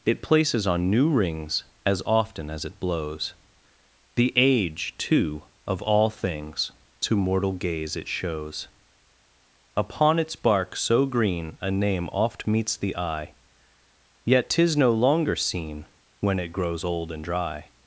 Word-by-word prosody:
It 115 - 0
places 155 -9 +3
on 90 -1 +1
new 125 +10 +4
rings 80 - 0 0.2
As 100 -1 +2
often 110 -8 0
as 80 0 -6
it - - -10
blows; 80 -4 -3 0.8
The 120 +1 +3
age, 125 -11 +3
too, 75 0 +1 0.2
of 95 0 -2
all 105 +1 +4
things 75 -7 -4 0.3
To 110 - +2
mortal 95 0 +1
gaze 85 -4 -4
it - - -8
shows. 80 -4 -5 1.1
Upon 155 +2 +3
its 160 -1 -1
bark 95 -3 +1
so 120 +4 +3
green 95 -11 -1
A 95 - -3
name 95 -3 0
oft 110 -1 -1
meets 110 0 +1
the 100 -2 -3
eye, 80 -3 -5 0.9
Yet 125 0 +4
'tis 170 -2 +3
no 125 -5 +5
longer 145 +8 +3
seen, 75 -4 -3 0.4
When 100 -2 +1
it 85 -1 -6
grows 85 -3 -2
old 85 -2 -3
and 80 -1 -9
dry. 85 -3 -4
95 Hz, 145 wpm, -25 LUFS, 85-115 Hz, 1.1 s, no